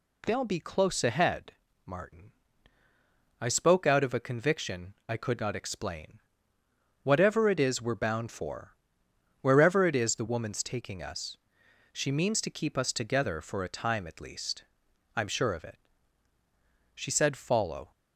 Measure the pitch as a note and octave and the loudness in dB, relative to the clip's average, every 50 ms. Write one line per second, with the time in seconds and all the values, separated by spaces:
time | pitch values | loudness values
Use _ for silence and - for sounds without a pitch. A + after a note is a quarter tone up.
0 | _ _ _ _ - - G#3+ C4 C4 G#3 F#3 D#3+ - - - - F#3+ F#3 - - | _ _ _ _ -4 -2 0 0 0 -2 -2 -4 -4 -4 0 2 2 2 2 0
1 | - A#2+ A2+ D3 F3 C#3 - - - - _ _ _ _ _ _ _ - F#2 F2+ | 0 0 2 4 2 2 2 -2 -8 -16 _ _ _ _ _ _ _ -12 -12 -12
2 | - - - D#2+ F2+ A2+ _ _ _ _ _ _ _ _ _ _ _ _ _ _ | -12 -14 -18 -20 -20 -20 _ _ _ _ _ _ _ _ _ _ _ _ _ _
3 | _ _ _ _ _ _ _ _ A#2 B2 - - - D#3+ F3+ F#3 - D3+ C#3 C#3 | _ _ _ _ _ _ _ _ -4 -2 -2 2 4 4 4 6 6 4 4 4
4 | C#3 B2 C3 A#2+ _ - B2 A#2 A2+ D3 D#3 - - - F#2+ F2+ F2+ F#2+ - _ | 2 0 -2 -4 _ -4 -8 -2 0 0 0 0 -4 -8 -8 -8 -10 -14 -18 _
5 | _ - A2+ A2 - - A#2+ G#2 A2+ G#2 F#2+ F#2+ - - - _ A2+ G2 F2 D#2 | _ -8 -6 -4 -2 -4 -2 -2 -2 -4 -4 -4 -8 -8 -8 _ -6 -6 -6 -8
6 | D#2 - - - _ _ _ _ _ _ _ _ _ _ _ _ _ _ _ _ | -14 -18 -20 -20 _ _ _ _ _ _ _ _ _ _ _ _ _ _ _ _
7 | _ C3 C#3 D3+ F#3 G#3+ G3+ A3+ A3 G#3 G3 D#3+ C#3 C3 B2 - A2+ A#2+ A#2 G#2 | _ 4 6 6 6 4 4 4 2 2 4 4 2 2 2 0 -2 -4 -2 0
8 | A#2 A2 A2 A2+ A#2 A2 - - F2 D2+ B1+ - - - _ _ _ _ _ _ | -2 -2 -2 -2 -6 -8 -8 -8 -6 -6 -6 -8 -12 -16 _ _ _ _ _ _
9 | _ _ _ _ _ _ _ _ - C3 C3 C#3+ D3+ F3+ F3+ G3 F#3 F3 D3 B2 | _ _ _ _ _ _ _ _ 2 6 8 8 8 8 6 4 2 4 4 2
10 | A#2 A2 - - A#2 G2+ A#2+ A#2+ A#2 A2 G2+ - - - - A#2+ - - G2+ F2 | 0 0 -2 -4 -2 -2 -2 -2 -2 -4 -6 -6 -6 -6 -6 -8 -8 -8 -10 -10
11 | D2 - - - - - - _ _ _ _ _ _ _ _ _ _ _ _ - | -10 -10 -8 -10 -10 -10 -12 _ _ _ _ _ _ _ _ _ _ _ _ -4
12 | - C#3+ C3+ D3 E3+ G3+ A3 - - - _ - D#3+ D3 - C3 B2+ - - - | -2 -2 0 0 0 0 0 -2 -4 -4 _ -4 -4 -2 -2 0 -2 0 -2 -4
13 | A#2 G#2 B2+ C3+ C#3 G#2+ E2 D#2+ - - - G2 F#2 F2+ - - - A#2 A2+ G#2+ | -2 0 0 0 0 0 -4 -6 -8 -6 -4 -4 -4 -4 -6 -4 -2 -2 -2 -2
14 | F2+ D#2+ - - - C3 A#2 - - - - - - _ _ _ _ _ _ _ | -4 -10 -12 -14 -14 -14 -12 -10 -8 -8 -8 -8 -12 _ _ _ _ _ _ _
15 | _ _ _ A#2+ G#2+ - - - C#3 A2+ F2+ D#2+ - - - _ _ _ _ _ | _ _ _ -4 -4 -4 -2 -2 0 0 -2 -4 -8 -16 -20 _ _ _ _ _
16 | _ _ _ _ _ _ _ _ _ _ _ _ _ _ _ _ _ _ _ - | _ _ _ _ _ _ _ _ _ _ _ _ _ _ _ _ _ _ _ -10
17 | - C#3 - - D3+ D3 C#3 - - - B2 A2+ G2+ E2 C#2+ C2+ - - _ _ | -8 -2 0 2 2 2 0 -4 -2 0 2 2 2 0 -6 -10 -12 -16 _ _
18 | _ _ _ | _ _ _